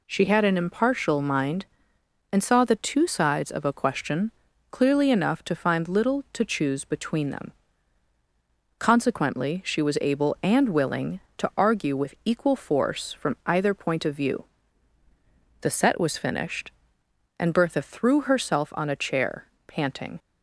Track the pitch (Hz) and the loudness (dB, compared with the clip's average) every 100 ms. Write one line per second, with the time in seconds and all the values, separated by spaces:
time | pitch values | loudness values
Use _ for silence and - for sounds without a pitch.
0 | _ - 196 214 208 185 175 - 233 254 | _ 0 4 4 4 2 -2 0 0 2
1 | - 147 143 135 135 175 - _ _ _ | 0 0 2 0 0 -4 -8 _ _ _
2 | _ _ _ 202 - 247 247 220 - 285 | _ _ _ -2 4 4 4 0 0 0
3 | 349 - 151 151 151 - 143 - 135 - | 0 2 0 0 -4 -4 -4 0 -2 -2
4 | - 156 220 _ _ _ _ - 254 285 | -4 -2 -2 _ _ _ _ 2 4 4
5 | 285 226 147 160 - 170 175 165 165 190 | 4 2 2 -2 -4 -2 0 0 2 0
6 | 240 277 - - 226 - 147 135 - 151 | 2 -2 -6 -6 -4 0 -2 -2 -4 -8
7 | - 160 143 - - _ _ _ _ _ | -4 -4 -4 -6 -12 _ _ _ _ _
8 | _ _ _ _ _ _ _ _ - 233 | _ _ _ _ _ _ _ _ 4 4
9 | 240 - 139 127 139 180 - - 147 147 | 4 0 -4 -2 -4 -4 -4 -2 0 0
10 | 143 143 147 - 180 247 262 151 131 127 | -2 0 0 0 2 2 4 2 0 -2
11 | 139 180 _ - - - 208 220 143 135 | -6 -8 _ -6 -4 2 2 2 -2 -2
12 | 143 - 220 233 277 262 - 143 - 165 | -4 -4 -4 0 0 -2 0 0 0 -4
13 | - - 147 - - 175 202 196 - 165 | -10 -6 -6 -4 0 2 2 -2 -2 -2
14 | 160 143 135 - - _ _ _ _ _ | -2 -2 -4 -4 -10 _ _ _ _ _
15 | _ _ _ _ _ _ 151 - - - | _ _ _ _ _ _ -4 2 0 2
16 | 160 - 135 69 - - - _ _ _ | -2 -2 -6 -4 -6 -8 -12 _ _ _
17 | _ _ _ - 175 165 170 - - - | _ _ _ -4 0 2 2 0 -6 -2
18 | 233 285 262 262 - 147 151 - 147 139 | 2 2 2 -2 0 -2 -2 -6 -4 -4
19 | - 135 120 - - _ - - 139 - | -2 -2 -2 -6 -16 _ -12 -4 -4 -6
20 | - - _ _ | -12 -12 _ _